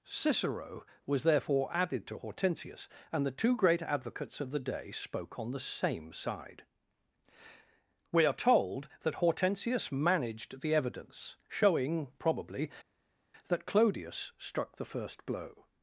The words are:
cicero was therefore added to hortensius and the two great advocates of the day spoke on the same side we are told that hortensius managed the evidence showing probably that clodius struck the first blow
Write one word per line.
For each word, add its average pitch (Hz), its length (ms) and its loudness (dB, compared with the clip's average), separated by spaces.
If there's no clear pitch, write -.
cicero 107 800 -2
was 139 180 2
therefore 143 480 4
added 165 360 -2
to 110 100 -8
hortensius - 720 -2
and 143 140 0
the 139 60 0
two 240 240 2
great 170 260 4
advocates 139 600 -4
of 127 100 -4
the 143 80 -2
day 101 320 -4
spoke - 460 -6
on 117 140 -4
the 135 80 -4
same 90 520 -4
side - 540 -8
we 165 140 6
are 143 80 4
told 131 560 2
that 156 140 -2
hortensius 196 760 0
managed 135 680 0
the 156 140 2
evidence - 600 -4
showing 156 720 2
probably 117 500 -2
that - 180 0
clodius 143 720 2
struck - 400 -6
the - 80 -6
first - 400 -8
blow 90 400 -6